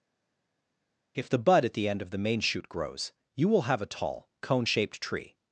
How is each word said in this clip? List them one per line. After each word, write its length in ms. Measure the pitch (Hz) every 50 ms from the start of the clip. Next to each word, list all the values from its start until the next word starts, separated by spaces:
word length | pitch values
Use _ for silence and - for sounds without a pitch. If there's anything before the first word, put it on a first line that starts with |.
| _ _ _ _ _ _ _ _ _ _ _ _ _ _ _ _ _ _ _ _ _ _ _
If 140 | - 120 -
the 80 | - 123
bud 260 | 110 185 185 165 127
at 80 | 110
the 160 | - 113 104 104
end 140 | 101 98
of 80 | 101 90
the 80 | 98 98
main 240 | 101 110 117 110
shoot 260 | - - - 95 - _
grows, 460 | - 85 78 65 65 69 - - _ _ _ _ _
you 140 | 127 147 202
will 140 | 226 196
have 180 | 123 117 135 104
a 60 | 104
tall, 420 | - - - - 73 64 60 _ _ _ _
cone 240 | - - 135 127
shaped 360 | 120 - - 113 107 - - -
tree. 380 | - - 113 76 - - _ _ _ _